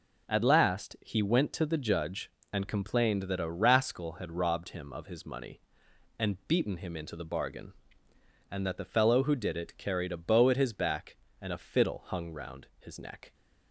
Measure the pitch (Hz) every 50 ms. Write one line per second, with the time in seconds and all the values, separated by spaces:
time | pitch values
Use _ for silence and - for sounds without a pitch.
0 | _ _ _ _ _ - 110 107 107 127 147 165 135 98 90 101 - - - _
1 | - - - 110 104 98 113 123 147 - - - 160 151 165 151 123 107 98 85
2 | 76 80 98 - - - _ _ _ _ - 101 98 - - 101 98 - - 120
3 | 117 113 104 101 95 92 92 85 85 82 85 85 104 120 127 131 135 - - -
4 | 87 82 80 - 92 82 82 87 90 85 82 85 82 - - 90 73 71 64 78
5 | 78 - 92 80 - - 64 60 62 50 - - _ _ _ _ _ _ - -
6 | - _ _ - 113 104 98 - _ - 160 180 - 104 95 82 90 87 85 80
7 | 78 - - 80 82 78 85 82 73 69 65 57 52 - - - _ _ _ _
8 | _ _ _ _ _ _ _ _ _ _ 98 98 95 95 90 - 92 - - 113
9 | 107 113 120 131 131 143 147 127 104 92 80 82 85 - - - - 101 95 90
10 | 90 90 90 85 85 - 110 117 123 131 127 131 139 123 107 - - 82 78 76
11 | - - - _ _ _ _ _ 101 92 87 - - - - 131 117 90 57 -
12 | - - - 90 85 85 80 76 64 53 65 69 - _ _ _ - 87 - -
13 | - - - - - - _ _ _ _ _ _ _ _